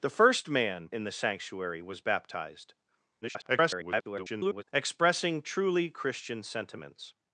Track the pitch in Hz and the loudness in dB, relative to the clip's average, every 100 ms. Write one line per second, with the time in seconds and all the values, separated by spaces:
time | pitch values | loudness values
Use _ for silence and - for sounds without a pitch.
0 | 139 - 233 240 - 139 110 90 82 113 | -2 6 6 6 2 2 2 0 -6 -4
1 | 104 - 117 98 - 95 90 82 87 92 | -4 0 -2 -2 -8 -6 -4 -6 -8 -6
2 | 113 98 - 87 78 73 - _ _ _ | 0 0 -2 -8 -8 -12 -20 _ _ _
3 | _ _ 117 - - 127 165 90 87 107 | _ _ -10 -10 0 2 4 2 0 -2
4 | 110 98 95 107 98 98 - 139 135 - | -2 -6 -4 -2 0 -2 -2 -2 -2 4
5 | 170 170 175 160 - - 196 180 170 - | 4 4 0 -2 -2 0 2 2 0 -2
6 | 135 120 - 117 104 113 101 - 73 - | -4 -4 -6 -8 -6 -6 -6 -10 -14 -16
7 | - _ _ | -20 _ _